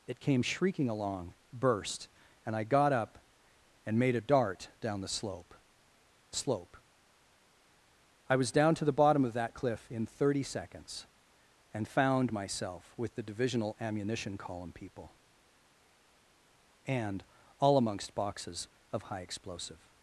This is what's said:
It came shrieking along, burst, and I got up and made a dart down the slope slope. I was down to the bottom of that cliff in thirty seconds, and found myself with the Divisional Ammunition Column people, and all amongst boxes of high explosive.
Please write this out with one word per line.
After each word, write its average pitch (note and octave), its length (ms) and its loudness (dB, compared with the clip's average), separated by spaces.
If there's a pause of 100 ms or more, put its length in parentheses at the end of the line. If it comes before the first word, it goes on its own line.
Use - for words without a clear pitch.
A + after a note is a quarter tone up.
It B2+ 120 -8
came C3+ 220 4
shrieking D#3+ 480 0
along, G2 460 -4 (180)
burst, A#2+ 560 -2 (360)
and A2 100 -4
I A2 80 -2
got C#3 300 4
up A2+ 260 -2 (680)
and A2 140 2
made B2+ 160 4
a A#2 60 0
dart A2 480 2 (100)
down G#2 220 -4
the F#2+ 60 -6
slope F#2 480 -8 (800)
slope. G2+ 440 -4 (1500)
I C3 80 6
was C3 160 0
down D#3 220 6
to D#3 100 -4
the D3 80 4
bottom D3 320 6
of A2+ 80 -2
that A#2+ 200 -2
cliff A#2 360 -4
in A2+ 160 -2
thirty C#3+ 380 0
seconds, - 640 -10 (680)
and G#2+ 140 -4
found C3 460 2
myself G2 640 -8
with A#2 200 -6
the A#2 80 -8
Divisional A2 560 -2
Ammunition G#2+ 580 -4
Column F2 340 -10
people, F#2 420 -16 (1700)
and A2 360 -4 (380)
all C#3+ 160 6
amongst A2 380 0
boxes G2+ 520 -6 (260)
of G#2+ 120 -6
high F#2+ 180 -8
explosive. - 680 -14 (160)